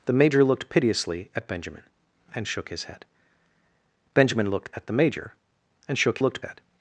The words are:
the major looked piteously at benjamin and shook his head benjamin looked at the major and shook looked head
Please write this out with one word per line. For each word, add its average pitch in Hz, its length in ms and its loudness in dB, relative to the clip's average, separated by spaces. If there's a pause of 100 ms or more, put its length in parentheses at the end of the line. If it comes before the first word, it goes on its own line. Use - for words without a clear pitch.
the 123 80 0
major 139 300 6
looked 131 260 2
piteously 98 680 0
at - 120 -6
benjamin 85 360 -8 (500)
and 110 140 -8
shook - 220 -8
his 85 160 -10
head - 200 -18 (1080)
benjamin 113 360 4
looked - 260 -6
at - 120 -12
the 101 60 -8
major 143 420 -2 (520)
and 139 100 -4
shook - 220 0
looked 131 260 -2
head - 200 -14 (200)